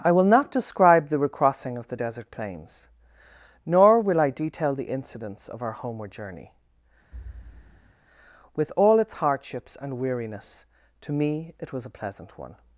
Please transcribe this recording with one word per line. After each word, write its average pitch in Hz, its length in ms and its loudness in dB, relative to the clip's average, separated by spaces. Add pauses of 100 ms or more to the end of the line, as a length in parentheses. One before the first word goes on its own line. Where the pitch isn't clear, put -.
I 175 80 4
will 185 140 6
not 208 240 6
describe 170 600 4
the 147 100 0
recrossing 135 580 0
of 120 120 -12
the 123 80 -8
desert 117 360 -8
plains, 95 560 -12 (760)
nor 196 340 6
will 196 180 0
I 147 120 4
detail 151 440 -4
the 135 140 -6
incidents 113 600 -10
of 113 120 -12
our 113 120 -6
homeward 110 360 -10
journey. 92 440 -14 (2000)
With 151 180 -2
all 214 240 6
its 220 160 -2
hardships - 600 -4
and 135 220 -8
weariness, 120 680 -6 (380)
to - 100 -8
me 151 460 -4
it - 160 -12
was 123 100 -8
a 117 60 -14
pleasant - 480 -12
one. 64 180 -14 (220)